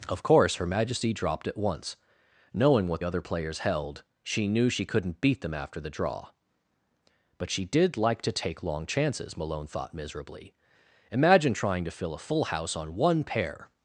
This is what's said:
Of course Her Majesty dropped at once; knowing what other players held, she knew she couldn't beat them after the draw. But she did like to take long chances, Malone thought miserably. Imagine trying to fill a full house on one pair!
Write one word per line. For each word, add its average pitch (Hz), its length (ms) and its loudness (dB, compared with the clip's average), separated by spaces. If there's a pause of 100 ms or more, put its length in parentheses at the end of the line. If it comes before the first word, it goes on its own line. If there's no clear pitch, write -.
Of 92 140 -4
course 135 320 8
Her 90 100 -2
Majesty 113 480 0
dropped 82 340 -2
at - 100 -4
once; 101 380 -4 (580)
knowing 117 340 4
what 82 160 -2
other 87 180 -2
players 82 400 -4
held, 73 440 -2 (200)
she 107 240 -2
knew 117 220 4
she 104 160 -2
couldn't 92 360 -2
beat 135 200 2
them 82 120 -6
after 73 280 -8
the 76 80 -8
draw. 69 400 -4 (1080)
But 90 140 -4
she 95 140 -2
did 160 320 2
like 113 260 2
to - 80 0
take - 320 -4
long 80 220 -2
chances, - 520 -2
Malone 78 300 -4
thought - 260 -8
miserably. 76 600 -12 (580)
Imagine 147 420 6
trying 92 320 0
to 80 60 -4
fill 82 220 -6
a 73 60 -8
full 156 260 -2
house 82 300 -4
on 80 200 -6
one 156 280 2
pair! - 480 -4 (140)